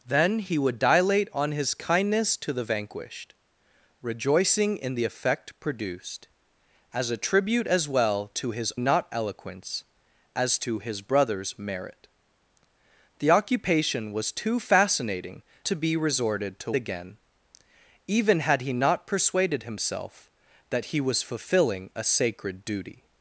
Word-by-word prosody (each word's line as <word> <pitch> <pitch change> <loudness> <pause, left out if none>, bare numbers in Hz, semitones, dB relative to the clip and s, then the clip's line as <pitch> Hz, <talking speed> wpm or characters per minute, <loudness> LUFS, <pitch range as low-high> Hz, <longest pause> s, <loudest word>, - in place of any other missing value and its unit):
Then 160 - +3
he 185 -6 -2
would 130 -5 0
dilate 200 - +5
on 145 +1 -1
his 145 -3 0
kindness 205 +6 +2
to 145 - -5
the 125 -2 -3
vanquished; 105 -2 -6 0.7
rejoicing 175 - +2
in 130 -4 -5
the 120 -1 0
effect 115 - -3
produced, 95 -5 -7 0.6
as 125 0 -2
a 120 - -2
tribute 200 - +2
as 180 -4 +2
well 105 -7 +1
to 125 - -3
his 115 -1 -3
not 130 +3 +2
eloquence 110 -4 -6 0.5
as 125 0 +3
to 115 -3 -3
his 105 -1 -7
brother's 100 -4 0
merit. 100 -2 -9 1.1
The 145 - +3
occupation 165 - +2
was 110 +1 -2
too 230 +3 -1
fascinating 170 - +2 0.2
to 195 - +1
be 160 -1 0
resorted 110 - -1
to - - -6
again, 95 -5 -6 0.9
even 210 -3 +3
had 145 -3 +2
he 130 0 -4
not 130 +3 +2
persuaded 185 - +2
himself 110 -4 -5 0.4
that 120 -1 -2
he 155 - -2
was 130 -3 +2
fulfilling 115 - 0
a 110 - -5
sacred 100 -5 +1
duty. 100 -5 -7
130 Hz, 135 wpm, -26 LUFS, 110-180 Hz, 1.1 s, dilate